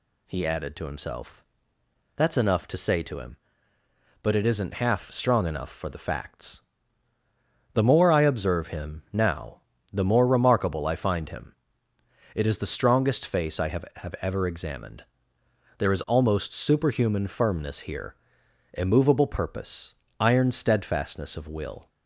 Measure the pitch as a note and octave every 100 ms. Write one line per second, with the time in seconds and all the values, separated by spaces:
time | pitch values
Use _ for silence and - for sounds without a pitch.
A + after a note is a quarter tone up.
0 | _ _ _ F#2 E2 D#2+ D2 D2 D2+ D2
1 | - A#1+ A#1+ - _ _ _ _ _ _
2 | _ - D#3+ - G#2+ F2+ - - - F2
3 | D#2+ D2+ B1 - _ _ _ _ _ _
4 | _ _ G#2+ G#2 G#2+ G#2 F2+ - B2 G2+
5 | - - B2+ A#2+ F2 D2 B1+ - D2+ -
6 | - C#2+ - _ - - _ _ _ _
7 | _ _ _ _ _ _ _ - A2 D#3+
8 | F3 D3+ D3 B2 F#2+ F2 D#2+ D#2+ D2+ D2+
9 | _ G#2 A2 D2 A1 - _ _ _ G2
10 | F#2+ A#2 B2 B2+ B2+ A#2 F2 D2+ D2+ E2
11 | G2+ F2 D#2 A#1 - _ _ _ _ _
12 | _ _ _ - G#2+ G#2 G2+ - B2 B2+
13 | C3+ B2 - F#2 D#2+ - D#2+ E2+ E2 -
14 | F2 - F#2+ F#2+ F2+ E2+ D#2+ C2+ G#1+ A1
15 | - _ _ _ _ _ _ _ G2 F#2+
16 | - A#2+ B2 G2+ - - - D3+ D#3 A#2+
17 | A#2 G2+ G2 - A2+ F2 C#2+ - - C#2
18 | - _ _ _ _ _ _ - F#2 A2+
19 | C3+ C3 C#3+ - D#2+ - - - - _
20 | _ _ A2 B2+ B2+ - - G#2+ - D#2+
21 | D2 - D2+ - D#2 D#2 C#2 G1+ - _